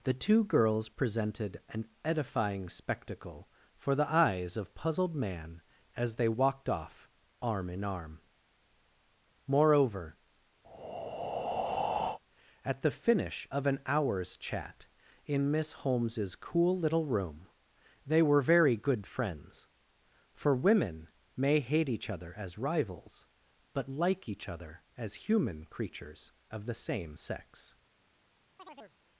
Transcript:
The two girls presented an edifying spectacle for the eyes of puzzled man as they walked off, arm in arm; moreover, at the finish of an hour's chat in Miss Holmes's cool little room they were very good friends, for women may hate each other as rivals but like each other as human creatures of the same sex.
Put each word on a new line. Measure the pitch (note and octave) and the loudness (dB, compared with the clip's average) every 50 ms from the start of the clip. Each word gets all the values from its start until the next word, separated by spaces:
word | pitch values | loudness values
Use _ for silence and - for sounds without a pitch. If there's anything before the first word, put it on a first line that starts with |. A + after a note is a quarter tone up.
| _ | _
The | C3 B2+ | -2 -2
two | C3 - - G#3+ A3+ G#3+ | 0 4 4 4 4 4
girls | G#3+ - C3+ A2 A2 A2 A2 A2 - | 4 4 6 6 6 4 2 -2 -4
presented | _ - C#3 A2+ G2+ A2+ G#2+ G#2+ G#2 - A2 G2 F#2+ - _ - | _ -2 -2 0 0 0 0 0 -2 -2 -6 -6 -6 -10 _ -6
an | - A2 G#2+ - _ _ - | -6 -6 -6 -6 _ _ -4
edifying | D3+ E3 D#3 C3+ - - B2 G#2+ G2+ G2 G2 F#2 F2 | -2 0 0 -2 -2 0 0 0 0 -2 -4 -6 -6
spectacle | - - _ - A2+ - - - G2+ - - F2+ D#2 D2 F#2 _ _ _ _ _ _ | -8 -8 _ -4 -4 -4 -4 -12 -10 -10 -10 -12 -12 -14 -18 _ _ _ _ _ _
for | _ - C#3 C#3 | _ -2 0 2
the | C3 D3 C#3 | 2 2 2
eyes | D3+ E3 E3 B2 F#2+ F#2 F2+ F2 - | 4 4 4 4 2 0 -4 -4 -4
of | A2 G2 - _ | -6 -6 -6 _
puzzled | - - D#3+ D#3 F3 F#3 F3 E3 | -4 -2 -2 0 0 -2 -2 0
man | D3 A#2+ G2 F2+ E2+ D#2+ D#2+ E2 E2+ _ _ _ _ _ _ _ | -2 -2 -2 -2 -6 -8 -10 -12 -14 _ _ _ _ _ _ _
as | A#2+ A#2+ A#2+ A2 | -4 -4 -4 0
they | - A#2+ A2+ | 0 0 2
walked | A2+ A2+ C3 C3+ C3 - _ - | 2 4 2 2 2 -2 _ -2
off, | G2+ E2 D#2 - - - - _ _ _ _ _ _ _ | -2 -2 -4 -10 -14 -20 -20 _ _ _ _ _ _ _
arm | - A#2+ G#2+ G2 F#2 F2+ | -2 -2 -2 -2 -2 -4
in | F2 F#2 G#2 | -4 -4 -4
arm; | G2+ F#2+ F2+ E2 D#2 D#2 D2+ _ _ _ _ _ _ _ _ _ _ _ _ _ _ _ _ _ _ _ _ _ _ _ _ _ | -4 -4 -4 -6 -10 -14 -16 _ _ _ _ _ _ _ _ _ _ _ _ _ _ _ _ _ _ _ _ _ _ _ _ _
moreover, | - C3+ C#3+ D3+ D#3 D3 D3 C#3 A#2+ G2+ F#2+ E2+ D#2+ - _ _ _ _ _ _ _ _ _ _ - - - - - - - - - - - - - - - - - - - - - - - - - - - - - - - _ _ _ _ _ - _ _ - | 0 4 4 6 6 6 6 4 2 0 -6 -8 -10 -14 _ _ _ _ _ _ _ _ _ _ -20 -20 -16 -14 -12 -10 -10 -10 -8 -8 -6 -6 -4 -4 -4 -2 -2 -2 -2 -2 0 0 0 0 0 2 0 0 -2 -4 -6 _ _ _ _ _ -20 _ _ -4
at | B2+ C3 B2+ | -4 -4 0
the | - D3 | 0 0
finish | - - - A#3 A#3 F3 G2 E2+ - - - _ | 0 2 2 4 4 4 2 -2 -6 -10 -10 _
of | B2+ A2+ A#2 | -6 0 0
an | C#3+ C#3 C3+ - | 0 0 0 -2
hour's | - C#3 D3+ D3 C3 G2+ F#2 F2+ - - | 0 0 2 2 2 0 -2 -2 -4 -8
chat | - - - - F#2 - - - _ - _ _ _ _ - _ _ _ | -10 -8 -6 -6 -6 -6 -8 -14 _ -20 _ _ _ _ -20 _ _ _
in | - C#3+ C#3 C#3 C#3+ | -2 0 0 2 2
Miss | D3 D#3 D#3 - - - - | 2 0 0 -2 -8 -4 0
Holmes's | C#3 B2+ A#2+ A#2+ A2+ - A2+ G#2 F#2 - | 0 2 2 2 0 0 -2 -2 -2 -4
cool | _ - - - E3+ E3+ F3+ F#3 | _ -10 -2 2 4 4 4 2
little | F#3 E3 D3+ D#3+ E3 D#3+ | 2 2 2 2 2 2
room | D3 B2+ G2+ F#2 E2 D2+ D#2 F2+ - _ _ _ _ _ _ _ - _ _ _ | 2 2 0 0 -2 -6 -12 -18 -20 _ _ _ _ _ _ _ -20 _ _ _
they | C3+ D#3 D#3+ E3 | 2 4 4 6
were | D3 D3 C#3+ B2+ C3+ E3+ | 6 6 4 6 6 6
very | F3 E3 C#3 A#2+ | 6 6 6 4
good | G2+ - C#3+ B2+ G#2+ G2 | 2 2 0 0 0 -2
friends, | - - - B2 G2 E2 D2+ D#2 E2 - - - _ _ _ _ _ _ _ _ _ _ _ _ _ | -8 -4 -2 -2 -2 -2 -6 -12 -16 -18 -20 -20 _ _ _ _ _ _ _ _ _ _ _ _ _
for | _ - - D3 C#3 | _ -2 2 2 2
women | B2+ C#3 F#3+ A#3 G#3 B2+ F2+ D#2+ D#2+ D#2+ - _ _ _ _ _ | 4 4 4 4 4 2 0 -4 -10 -14 -18 _ _ _ _ _
may | - C3+ C#3 D3+ D3+ | 0 2 2 2 2
hate | B2 A2+ D3 D#3+ D#3+ C#3 | 2 2 0 2 2 0
each | A#2+ G2 - - | -2 -4 -4 -6
other | G2+ E2 F2 E2+ F2 | -6 -6 -8 -10 -8
as | G#2 G2+ F2+ E2+ | -8 -8 -8 -6
rivals | G#2+ A#2 D3 E3+ E3+ B2 G2 F2+ - - - - - - _ _ _ _ _ _ _ _ _ _ | -4 -4 0 0 0 0 -2 -4 -12 -12 -16 -16 -16 -18 _ _ _ _ _ _ _ _ _ _
but | C#3 B2+ C3+ | -4 -4 -4
like | C3+ C#3+ E3+ F#3 F#3+ F#3+ - - | -2 0 0 0 0 -2 -4 -8
each | G2+ - - | -8 -6 -6
other | - F2 D#2 E2+ D#2 D#2 - _ _ _ | -8 -8 -8 -10 -14 -14 -18 _ _ _
as | - A#2 G2+ - - - | -8 -6 -6 -6 -8 0
human | - A3 A3+ D3+ G#2 E2 D#2 D#2+ | 2 2 2 2 0 -4 -8 -12
creatures | - - - A2+ F#2 - - - D2+ D2+ - - - _ _ _ _ | -14 -6 -6 -6 -6 -6 -12 -14 -14 -14 -14 -16 -16 _ _ _ _
of | - G#2+ G#2 | -10 -8 -6
the | A#2 A2+ | -6 -6
same | - - - C#3+ G#2 E2+ D#2 D2 | -4 -4 -4 -4 -4 -4 -6 -8
sex. | - - - G2 - - _ - - - - - _ _ _ _ _ _ _ _ _ _ _ _ _ _ _ _ - F#4 F4+ D4 C#4 A3+ F#3+ _ _ _ _ _ | -8 -6 -6 -6 -8 -10 _ -16 -16 -16 -16 -18 _ _ _ _ _ _ _ _ _ _ _ _ _ _ _ _ -20 -20 -20 -18 -20 -20 -20 _ _ _ _ _